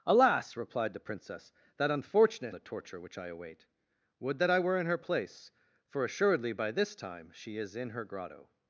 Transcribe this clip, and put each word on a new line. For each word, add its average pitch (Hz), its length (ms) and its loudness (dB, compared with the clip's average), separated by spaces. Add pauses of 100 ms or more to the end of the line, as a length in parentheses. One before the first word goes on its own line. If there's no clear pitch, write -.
"Alas!" 214 500 6
replied 110 360 -2
the 98 60 -10
Princess, - 520 -12 (260)
"that 143 140 0
unfortunate 147 640 2
the 87 80 -12
torture - 400 -10
which 90 180 -12
I 90 100 -8
await; 85 380 -12 (540)
would 131 200 -4
that 175 100 2
I 180 100 6
were 185 200 2
in 170 80 -2
her 170 100 0
place, - 540 -4 (360)
for 135 160 -2
assuredly 123 500 2
by 110 180 -2
this 202 240 -2
time 87 380 -12
she 107 240 -10
is 101 180 -6
in 120 160 -6
her 117 120 -8
grotto." 85 460 -10 (200)